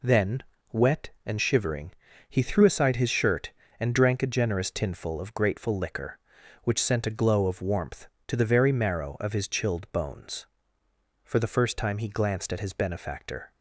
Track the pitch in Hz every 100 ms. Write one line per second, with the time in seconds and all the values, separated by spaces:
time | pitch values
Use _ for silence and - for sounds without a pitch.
0 | 123 117 95 127 - _ _ 110 123 151
1 | - - - 107 - 131 85 73 80 -
2 | _ - _ - - - 202 - 135 120
3 | 123 - 110 82 - _ _ _ 117 120
4 | 127 127 131 123 117 98 92 - 101 87
5 | 85 80 95 - 104 - - 101 82 -
6 | 67 - _ _ - - - 113 - 120
7 | 113 110 113 104 95 90 92 101 80 -
8 | - _ - 120 110 120 135 131 104 87
9 | 71 71 104 107 - - 107 85 - -
10 | 73 - - - - _ _ _ _ _
11 | _ _ _ 120 110 - 123 - 110 104
12 | 110 107 104 95 - 90 98 - 98 85
13 | - 69 - 64 - _